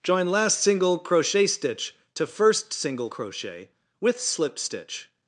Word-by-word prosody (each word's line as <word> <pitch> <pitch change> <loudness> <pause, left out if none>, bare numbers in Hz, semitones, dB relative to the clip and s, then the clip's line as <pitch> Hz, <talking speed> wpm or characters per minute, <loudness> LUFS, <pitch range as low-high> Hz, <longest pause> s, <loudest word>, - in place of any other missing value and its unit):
Join 180 0 +1
last 210 +1 +3
single 185 -3 +3
crochet 175 +3 +3
stitch 200 - -2 0.2
to - - -1
first 220 +1 +2
single 125 -6 -4
crochet - - -10 0.3
with 240 +3 0
slip 245 0 -1
stitch. 445 -2 -7
205 Hz, 135 wpm, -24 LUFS, 180-240 Hz, 0.3 s, last